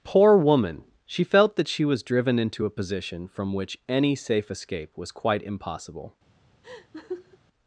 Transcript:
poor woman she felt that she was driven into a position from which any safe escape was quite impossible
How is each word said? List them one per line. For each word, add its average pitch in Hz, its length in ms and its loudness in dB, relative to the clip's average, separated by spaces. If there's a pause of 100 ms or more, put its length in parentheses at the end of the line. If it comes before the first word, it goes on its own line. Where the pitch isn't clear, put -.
poor 208 320 8
woman 143 480 2 (220)
she - 180 -4
felt 208 340 4
that 160 100 -2
she - 180 -2
was 135 180 0
driven 123 360 0
into 110 260 -2
a 104 60 -2
position 90 580 -8
from 98 240 -6
which 95 260 -6 (100)
any 139 280 0
safe 110 340 -2
escape 87 460 -10
was 87 160 -12
quite 107 300 -2
impossible 82 720 -12 (1500)